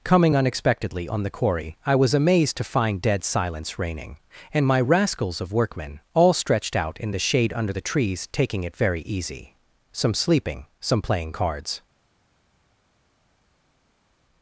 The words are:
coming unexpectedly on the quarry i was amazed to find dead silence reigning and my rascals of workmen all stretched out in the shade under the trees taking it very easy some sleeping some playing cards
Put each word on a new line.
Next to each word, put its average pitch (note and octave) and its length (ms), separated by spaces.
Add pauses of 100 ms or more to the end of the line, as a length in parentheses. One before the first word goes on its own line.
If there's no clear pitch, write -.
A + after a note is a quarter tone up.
coming E3+ 320
unexpectedly A#2+ 720
on G#2+ 160
the G2 60
quarry E2 540
i C#3 100
was C3 200
amazed D#3 420
to - 80
find G#2+ 380
dead G2+ 200
silence E2+ 560
reigning D#2 380 (380)
and D3 120
my C3 140
rascals B2+ 640
of F2+ 100
workmen E2 480 (140)
all F3 180
stretched - 420
out D#2+ 240
in A2 120
the G2 80
shade A#2 340
under G#2+ 220
the F#2+ 80
trees G2+ 500
taking A#2+ 320
it F2 140
very F2+ 260
easy - 540 (380)
some A2+ 200
sleeping - 520 (160)
some A2+ 200
playing E2 300
cards D#2 500 (2500)